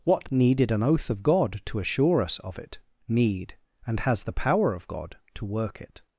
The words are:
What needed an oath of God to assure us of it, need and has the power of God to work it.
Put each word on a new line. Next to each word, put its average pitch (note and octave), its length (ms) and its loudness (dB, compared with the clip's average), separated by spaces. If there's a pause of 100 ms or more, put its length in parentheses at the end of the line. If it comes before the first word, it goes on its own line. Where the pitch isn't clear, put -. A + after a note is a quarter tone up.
What - 280 0
needed B2+ 400 4
an G#2+ 100 2
oath D3 280 2
of G2+ 120 -2
God C#3 440 2
to - 140 -6
assure C3+ 420 2
us - 180 -4
of F#2+ 180 -12
it, - 220 -14 (280)
need A2 480 0 (300)
and A2+ 160 -2
has A#2+ 220 0
the - 100 -6
power D#3 400 2
of F2+ 160 -10
God D#2+ 300 -10 (160)
to A2 120 -8
work G#2+ 360 -4
it. - 200 -20 (160)